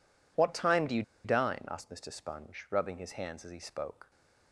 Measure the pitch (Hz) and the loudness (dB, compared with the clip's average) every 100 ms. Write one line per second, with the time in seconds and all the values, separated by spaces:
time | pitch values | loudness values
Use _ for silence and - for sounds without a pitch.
0 | _ _ _ - 165 - 170 170 147 117 | _ _ _ 2 2 4 4 4 4 0
1 | 107 _ - 117 127 - - 82 - 87 | -2 _ 2 4 4 -2 -6 -10 -10 -12
2 | - - - 76 78 87 - 98 95 87 | -12 -10 -8 -8 -10 -16 0 0 0 -6
3 | 90 - 90 82 90 87 - - 73 - | -8 -6 -8 -8 -12 -12 -10 -6 -6 -8
4 | - _ _ _ _ | -20 _ _ _ _